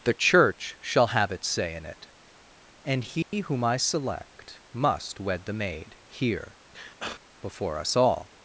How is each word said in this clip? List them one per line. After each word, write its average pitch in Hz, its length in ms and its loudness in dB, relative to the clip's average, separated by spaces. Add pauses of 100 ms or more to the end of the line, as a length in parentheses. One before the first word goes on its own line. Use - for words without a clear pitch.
The 117 120 4
Church - 640 4
shall - 280 4
have 104 240 2
its - 160 -6
say 87 280 -2
in 82 100 -10
it, - 220 -14 (760)
and 131 200 0
he 170 380 -4
whom 135 220 0
I 117 140 2
select - 800 -4 (140)
must 117 460 -2
wed 95 260 -2
the 104 80 -4
maid, 92 420 -6 (120)
here, - 480 -2 (840)
before 87 380 -4
us - 180 -2
all. 120 360 4 (120)